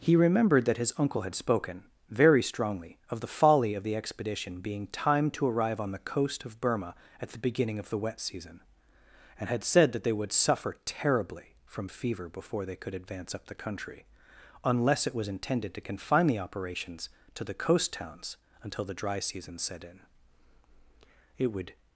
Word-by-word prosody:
He 170 - +6
remembered 170 - +6
that 120 0 +2
his 120 -3 +1
uncle 140 -6 +1
had 95 -2 -7
spoken, - - -1 0.3
very 145 -2 +8
strongly, 100 -9 -4
of 120 -2 -5
the 120 - -6
folly 145 -9 +6
of 100 - -6
the 110 0 -2
expedition 105 -4 -6
being 100 +1 -7
timed 145 +4 +2
to 140 - 0
arrive 115 -3 0
on 105 -2 -4
the 95 - -9
coast 140 0 -1
of 115 -4 -13
Burma 110 -8 -1 0.3
at - - -9
the 115 - -12
beginning 115 -2 -1
of 100 - -10
the 110 - -1
wet 110 +1 -5
season; 90 -6 -8 0.8
and - - -6
had 120 -4 -2
said 165 0 +7
that 115 - -6
they 115 - +2
would 105 -2 -4
suffer - - +4
terribly - - -1
from 95 - -8
fever 95 -3 -5
before 95 +3 -7
they 95 -1 -8
could 95 - -9
advance 90 -1 -9
up - - -13
the - - -12
country, - - -9 0.6
unless 125 +3 +3
it - - -3
was 110 -4 -3
intended 105 +1 -4
to - - -11
confine 150 - +3
the 135 -9 +3
operations 90 -2 -7 0.3
to - - -6
the - - -7
coast - - +2
towns, - - -9 0.3
until 105 - -6
the 100 -1 -8
dry 100 +1 -3
season 90 -3 -6
set 90 -1 -4
in. 85 +2 -18 1.4
It 130 -1 +1
would 95 -5 -8
110 Hz, 185 wpm, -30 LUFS, 95-125 Hz, 1.4 s, very